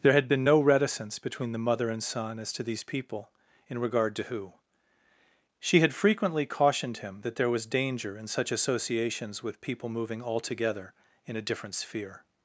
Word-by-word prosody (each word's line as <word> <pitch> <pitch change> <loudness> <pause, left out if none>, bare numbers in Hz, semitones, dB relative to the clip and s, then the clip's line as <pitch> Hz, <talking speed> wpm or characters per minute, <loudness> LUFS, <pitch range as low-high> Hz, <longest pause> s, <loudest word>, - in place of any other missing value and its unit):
There 140 - +8
had 145 -3 +5
been 135 -2 +3
no 145 +3 +8
reticence 140 -6 +3
between 120 -3 -5
the 115 - -4
mother 120 0 +1
and 110 0 -4
son 110 -1 -4
as 110 - -5
to 125 - -4
these 115 -2 -4
people, 125 -6 -7 0.4
in - - -7
regard 115 -3 +1
to - - -3
who 100 -7 -8 1.1
she 175 - +6
had 160 - +5
frequently 195 -8 +3
cautioned 135 -5 +2
him 100 -1 -11
that 120 - -5
there 125 -3 +2
was 115 -2 0
danger 125 -4 -1
in 110 0 -12
such - - -1
associations 115 -2 -1
with - - -8
people 120 -2 -6
moving 115 0 -5
altogether 115 -4 -3 0.3
in 120 - -8
a 110 - -3
different 105 -1 -5
sphere. 100 -2 -7
115 Hz, 185 wpm, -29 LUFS, 110-130 Hz, 1.1 s, There